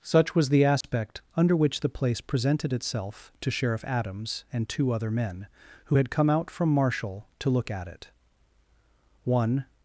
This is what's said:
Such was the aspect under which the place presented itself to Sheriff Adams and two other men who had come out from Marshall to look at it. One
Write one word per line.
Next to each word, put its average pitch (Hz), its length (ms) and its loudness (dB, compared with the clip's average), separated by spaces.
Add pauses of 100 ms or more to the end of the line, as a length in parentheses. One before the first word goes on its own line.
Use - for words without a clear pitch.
Such - 300 2
was 151 160 2
the 139 160 6
aspect 131 560 -2 (160)
under 175 180 4
which 151 280 0
the 131 80 -2
place 123 320 -2
presented 139 500 0
itself 107 600 -8 (100)
to - 80 -2
Sheriff 117 340 -2
Adams 110 680 -6
and 117 160 -2
two 131 240 0
other 110 180 -2
men 101 380 -4 (380)
who 143 120 4
had 135 140 4
come 151 200 2
out 156 200 0
from 165 200 0
Marshall 123 580 0 (120)
to 135 100 0
look 123 220 0
at 92 160 -6
it. - 220 -16 (1120)
One 123 420 0 (180)